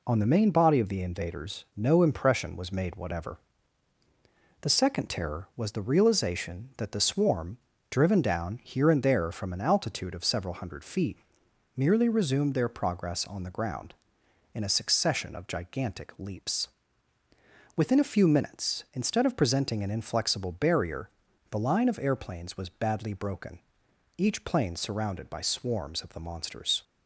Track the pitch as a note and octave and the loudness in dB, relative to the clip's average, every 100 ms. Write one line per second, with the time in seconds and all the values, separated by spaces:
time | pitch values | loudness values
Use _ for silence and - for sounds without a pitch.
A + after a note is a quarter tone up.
0 | - A#2 G#2+ F3 A3 E3 E3 C#3+ G2+ G2 | 2 2 4 6 6 6 6 6 2 -2
1 | F2+ F2+ E2+ D2+ D#2+ - - - A#2 E3+ | -4 -4 -4 -6 -10 -12 -14 -2 4 6
2 | E3 - C3 B2 - F2 F2+ F#2+ F#2 F#2 | 6 4 2 2 -2 -8 -6 -4 -4 -6
3 | F2 E2+ - - _ _ _ _ _ _ | -6 -6 -6 -14 _ _ _ _ _ _
4 | _ _ _ _ _ _ D3+ - C#4 C4+ | _ _ _ _ _ _ -2 2 2 0
5 | - - D#2+ D2+ G2+ - G#2+ A2+ G2+ D#3 | -4 -4 -4 -6 -10 -6 -6 -4 2 4
6 | A3+ G#3+ F#2+ F2+ - F2+ B2+ - A2 G#2 | 4 4 0 -2 -6 -10 -12 -8 -6 -2
7 | - - G3+ F#2+ E2 A#2+ _ _ _ B2+ | -2 2 2 2 -4 -10 _ _ _ 2
8 | E3 G#3 A2+ F2 E2+ A#2 - C3 D3+ D3+ | 4 4 4 0 -2 -6 -6 2 4 6
9 | C3+ A#2+ E2+ - F#2 F2+ A#2+ G3 - - | 4 2 0 -4 -6 -2 2 2 0 -6
10 | F#2+ E2+ - A2+ F#2+ E2+ F2+ C#2+ - - | -8 -4 -2 -2 -4 -8 -8 -10 -6 -2
11 | D3+ - _ _ _ _ _ - C#3 A3 | -2 -4 _ _ _ _ _ 0 2 4
12 | A#3 A3 D#3 C3+ C#3+ C3 A#2 - F#2+ F2 | 4 2 2 2 2 2 -2 0 -2 -2
13 | F2 F2 - G2 F2+ F2+ A2 B1 - - | -6 -6 -6 -6 -8 -4 -4 -4 -10 -20
14 | _ _ _ _ _ A#2 G2+ - - - | _ _ _ _ _ -6 -2 -2 0 0
15 | E3+ - - D#2+ F2+ E2 F2+ C3+ B2+ - | 0 0 -6 -12 -8 -8 -6 -4 -4 -6
16 | - - G2+ F2+ - - - _ _ _ | -14 -10 -10 -8 -6 -6 -6 _ _ _
17 | _ _ _ _ _ - _ - D#3 C4+ | _ _ _ _ _ -20 _ -2 4 4
18 | C#4 G#3+ F3+ D3 - - - - - C3 | 4 6 6 6 2 -6 -6 -6 -8 -6
19 | - A#3 B3+ B3 C3+ C3+ C3+ A2 G2 A2 | -2 2 2 2 2 2 0 -2 -2 -4
20 | - A#2 - G#2+ F#2 F2 D3+ E3 F2 C#2+ | 0 0 0 -2 -4 0 2 2 0 -4
21 | - _ _ _ _ G#2+ A#2 F#3+ B3+ G3+ | -10 _ _ _ _ -2 0 2 2 0
22 | C#3 C3 - F2 F2 - F#2 _ A2 A2 | 0 -2 -4 -10 -10 -8 -10 _ -2 0
23 | G#2+ G2 G#2 F#2 - - _ _ _ _ | -4 -4 -6 -6 -10 -16 _ _ _ _
24 | _ - G3+ - - E3 G2 E2+ - G#2 | _ -2 0 0 -2 0 0 -4 -4 -2
25 | G#2+ F2+ - D#2+ - - B2+ A2 C#2+ D#2+ | -2 -4 -8 -6 -6 -4 -2 -4 -4 -8
26 | - E2 E2 E2 - - - - _ _ | -10 -10 -8 -8 -10 -8 -4 -4 _ _